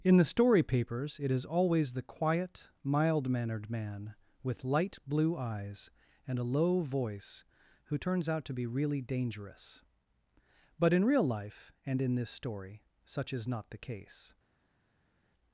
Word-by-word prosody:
In 185 -1 +9
the 175 - +9
story 235 - +6
papers 125 +4 -2
it 140 -1 -1
is 130 0 +1
always 165 -4 +2
the 130 - -4
quiet, 165 +6 -2
mild 150 0 +2
mannered 115 -3 -2
man 105 -2 -7 0.3
with 130 +1 -4
light 150 +9 +1
blue 155 +4 +2
eyes 100 -5 -7 0.4
and 125 -1 -2
a - - -1
low 165 +9 +3
voice 125 - -4 0.4
who 145 - -3
turns 180 -2 -1
out 160 -2 -1
to 135 - -6
be 125 -1 -3
really 140 +4 -1
dangerous; 120 -6 -6 1.0
but 170 0 +6
in 180 +3 +6
real 270 0 +6
life 105 - -4
and 135 -1 -1
in 125 -2 +1
this 120 -3 -2
story 105 -3 -8 0.2
such 140 -3 -5
is 125 -4 -5
not 115 -8 -5
the - - -12
case. - - -12
130 Hz, 155 wpm, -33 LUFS, 115-160 Hz, 1.0 s, In